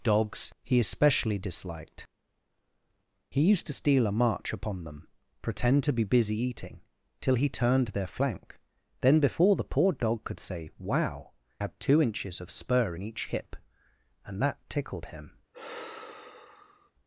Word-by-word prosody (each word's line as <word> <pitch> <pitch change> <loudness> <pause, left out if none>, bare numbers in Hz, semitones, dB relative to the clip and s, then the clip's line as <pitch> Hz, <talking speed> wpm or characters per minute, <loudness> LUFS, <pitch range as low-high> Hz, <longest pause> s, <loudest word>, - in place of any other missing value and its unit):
Dogs 105 -1 +1
he 125 -2 +2
especially 120 -3 +3
disliked. 85 -4 -4 1.2
He 140 - 0
used 195 +3 +4
to 150 - +2
steal 135 -4 +3
a - - -2
march 115 +1 0
upon 95 -5 -6
them, 75 -1 -13 0.4
pretend 135 +3 +2
to 145 +1 +2
be 115 -2 +1
busy 110 0 +3
eating, 125 +2 -5 0.4
till 130 - +3
he 140 +4 +1
turned 125 -1 +2
their 100 -2 -4
flank, 75 - -4 0.4
then, 140 +5 +6
before 175 +7 +4
the - - -3
poor 190 0 +2
dog 115 -4 -2
could - - -7
say 85 -4 0
"wow," - - -3 0.3
had 100 -2 -6
two 150 +4 +4
inches 105 - -1
of 90 - -6
spur 120 -8 +1
in 85 +3 -9
each 110 +2 -4
hip; - - -6 0.7
and 100 0 -8
that 140 +1 0
tickled 145 -1 -4
him. - - -15
115 Hz, 150 wpm, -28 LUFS, 100-135 Hz, 1.2 s, then